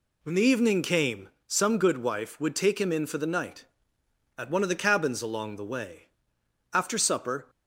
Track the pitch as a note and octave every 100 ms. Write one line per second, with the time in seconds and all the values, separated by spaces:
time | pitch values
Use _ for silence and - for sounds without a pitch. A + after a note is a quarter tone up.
0 | _ _ D3+ F3+ A#3+ B3 A#3 F#3+ - F3
1 | C#3 G#2 F#2+ _ _ - G3+ A3 F3+ C3
2 | A#2+ G#2+ A2+ - D3+ D3 F#3+ G3+ G3 D#3+
3 | D3 D3 D#3 F3 A2 - - _ _ _
4 | _ _ _ - B2+ F3+ G3 F3 G3+ G3+
5 | D3+ A#2 A2+ A2+ G#2+ G#2 G#2 B2+ G2+ E2
6 | _ _ _ _ _ _ _ F#3 - A3
7 | - C#3 B2 C3+ - _